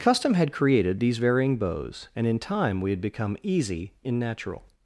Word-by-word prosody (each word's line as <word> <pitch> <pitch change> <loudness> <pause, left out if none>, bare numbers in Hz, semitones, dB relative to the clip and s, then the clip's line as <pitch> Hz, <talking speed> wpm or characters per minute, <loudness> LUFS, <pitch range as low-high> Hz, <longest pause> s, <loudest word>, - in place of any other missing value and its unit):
Custom 250 +2 +4
had 165 -6 +3
created 125 -11 +3
these 120 -1 +1
varying 130 +2 +3
bows, 95 -7 -5
and 115 - -1
in 115 0 +1
time 185 - -1
we 95 - -1
had 100 -2 -2
become 105 0 -4
easy 105 - -2
in 125 -2 -2
natural. 115 -2 -5
120 Hz, 185 wpm, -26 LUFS, 100-140 Hz, -, Custom